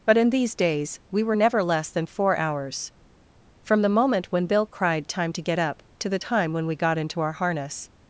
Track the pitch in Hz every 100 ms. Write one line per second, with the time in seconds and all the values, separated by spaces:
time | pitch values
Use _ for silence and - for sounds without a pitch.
0 | - 226 233 262 240 - 175 147 147 -
1 | _ 190 220 214 220 226 175 160 156 175
2 | 160 - 196 170 160 147 139 131 - _
3 | - _ _ _ _ _ - 214 208 208
4 | 269 208 - 180 180 208 214 - 180 160
5 | 151 - 170 165 165 165 160 - _ _
6 | 202 190 - 233 165 160 160 156 165 160
7 | 156 170 156 156 180 160 143 - - _